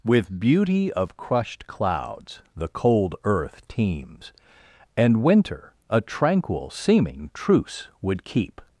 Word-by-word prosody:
With 115 -5 +2
beauty 190 - +3
of 95 -3 -3
crushed 120 -4 -3
clouds - - -5 0.2
the 80 - -5
cold 105 -6 +2
earth - - -2
teems, 85 - -5 0.6
And 115 0 +5
winter 195 - +3 0.2
a 115 +1 +4
tranquil 165 - -1
seeming 200 - +1
truce - - +1
would 95 -1 -3
keep. - - -4
115 Hz, 115 wpm, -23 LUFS, -, 0.6 s, And